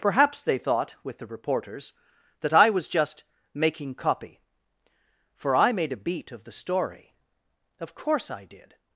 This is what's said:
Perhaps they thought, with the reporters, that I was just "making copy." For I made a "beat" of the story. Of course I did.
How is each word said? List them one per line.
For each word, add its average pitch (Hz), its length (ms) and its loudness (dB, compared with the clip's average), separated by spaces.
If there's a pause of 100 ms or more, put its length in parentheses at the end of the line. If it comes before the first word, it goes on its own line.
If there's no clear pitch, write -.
Perhaps 226 400 2
they 139 160 0
thought, 123 460 0
with 131 160 -8
the 117 80 -10
reporters, 113 640 -6 (480)
that 151 120 0
I 202 180 8
was 185 160 0
just - 360 -2 (300)
"making 151 400 -2
copy." 123 480 -2 (920)
For 135 200 0
I 185 160 6
made 165 220 -2
a 120 40 -6
"beat" 160 340 -6
of 113 120 -14
the 117 80 -14
story. - 640 -4 (680)
Of - 140 -10
course - 380 -2
I 101 140 -12
did. 87 280 -20 (220)